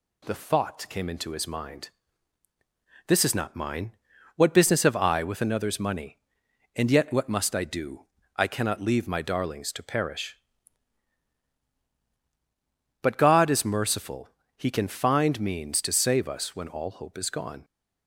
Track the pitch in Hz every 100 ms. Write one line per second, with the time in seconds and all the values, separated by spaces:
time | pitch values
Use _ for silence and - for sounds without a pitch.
0 | _ _ - - - 151 113 - - 98
1 | 87 82 82 78 - 80 73 69 - _
2 | _ _ _ _ _ _ _ _ _ -
3 | - 175 147 98 76 87 73 76 107 _
4 | _ _ - - 165 180 170 160 147 113
5 | 92 82 82 101 110 110 104 98 101 90
6 | 71 _ _ _ _ _ _ - 120 143
7 | 151 127 - 107 - 101 87 85 73 65
8 | _ _ _ - 98 - 113 101 101 120
9 | 95 85 80 92 90 73 73 - - 113
10 | 85 73 - - _ _ _ _ _ _
11 | _ _ _ _ _ _ _ _ _ _
12 | _ _ _ _ _ _ _ _ _ _
13 | 127 - 151 165 156 139 107 104 104 -
14 | - 65 65 _ _ _ 131 - 98 -
15 | 127 143 151 123 101 87 73 73 - -
16 | 127 127 87 67 - 92 82 78 85 -
17 | 78 - 92 - 58 71 76 _ _ _